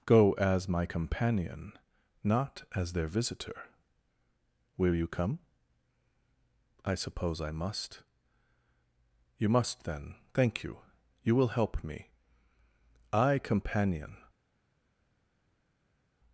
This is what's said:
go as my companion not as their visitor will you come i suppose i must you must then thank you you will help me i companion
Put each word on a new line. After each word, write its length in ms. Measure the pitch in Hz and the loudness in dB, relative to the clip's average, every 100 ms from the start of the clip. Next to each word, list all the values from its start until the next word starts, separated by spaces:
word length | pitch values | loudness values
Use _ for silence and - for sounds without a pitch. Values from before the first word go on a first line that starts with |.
go 260 | - 117 101 | 8 8 8
as 340 | - 95 92 95 | 4 2 0 0
my 200 | 87 87 | -2 -2
companion 920 | 85 82 - 117 110 82 76 78 - _ _ _ _ | -4 -4 -2 0 -2 -4 -10 -16 -18 _ _ _ _
not 400 | 104 113 139 - - | 0 0 0 -10 -8
as 200 | 98 87 | -4 -4
their 140 | 90 80 | -4 -2
visitor 600 | 98 120 - - - - _ _ _ _ _ _ _ _ _ _ - | -2 -4 -8 -12 -14 -18 _ _ _ _ _ _ _ _ _ _ 0
will 180 | 90 85 | 0 2
you 120 | 82 | -2
come 320 | - 87 160 _ _ _ _ _ _ _ _ _ _ _ _ _ _ - | -2 -4 -4 _ _ _ _ _ _ _ _ _ _ _ _ _ _ -4
i 80 | 92 | -4
suppose 460 | - - 87 80 | -4 -4 -4 -4
i 100 | 78 | -6
must 520 | 78 92 - - - _ _ _ _ _ _ _ _ _ _ _ _ _ _ | -4 -6 -6 -12 -16 _ _ _ _ _ _ _ _ _ _ _ _ _ _
you 120 | 107 | 2
must 340 | 120 117 - | 2 0 -8
then 320 | - 76 73 - _ | -10 -10 -12 -18 _
thank 300 | - 123 - | 2 2 0
you 160 | - - - _ _ _ | -10 -12 -20 _ _ _
you 140 | 117 120 | 0 2
will 140 | 123 | 2
help 340 | 113 107 - | 2 0 -2
me 280 | 76 73 - _ _ _ _ _ _ _ _ _ _ | -6 -12 -14 _ _ _ _ _ _ _ _ _ _
i 280 | 107 131 139 | 2 2 2
companion 840 | - 104 - 107 101 80 - - - _ _ _ _ _ _ _ _ _ _ _ _ _ _ _ _ _ _ _ _ | 2 0 2 0 0 0 -6 -16 -20 _ _ _ _ _ _ _ _ _ _ _ _ _ _ _ _ _ _ _ _